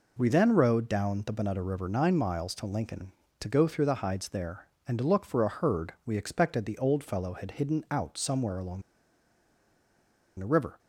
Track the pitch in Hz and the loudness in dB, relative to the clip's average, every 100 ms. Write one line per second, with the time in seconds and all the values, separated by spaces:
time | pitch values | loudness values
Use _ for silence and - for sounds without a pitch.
0 | _ - 120 147 226 214 123 117 117 104 | _ 0 4 6 6 6 6 4 2 0
1 | 101 101 107 110 101 95 92 92 92 110 | 0 -2 -4 -2 -2 -2 -2 -4 -2 0
2 | 165 180 104 85 87 - 104 104 113 92 | 2 2 2 -2 -4 -6 -4 -4 -4 -8
3 | 95 _ _ _ 110 135 160 - 143 123 | -12 _ _ _ 0 2 2 2 0 0
4 | 98 95 - 101 85 - - _ - 117 | -2 -2 -4 -6 -6 -8 -18 _ -4 -2
5 | 139 196 - 127 110 - 160 90 82 - | 2 0 0 0 0 2 0 0 -2 -8
6 | - 104 - - 170 127 104 104 131 143 | -4 -4 -2 0 0 0 -4 -2 0 0
7 | - 98 90 90 98 - 143 156 - - | -2 -4 -4 -6 -10 -6 -2 -2 -2 -4
8 | 80 - - 135 117 92 90 92 - _ | -4 -6 -2 0 0 -2 -6 -8 -12 _
9 | _ _ _ _ _ _ _ _ _ _ | _ _ _ _ _ _ _ _ _ _
10 | _ _ _ - 98 160 127 - | _ _ _ -10 2 2 2 -10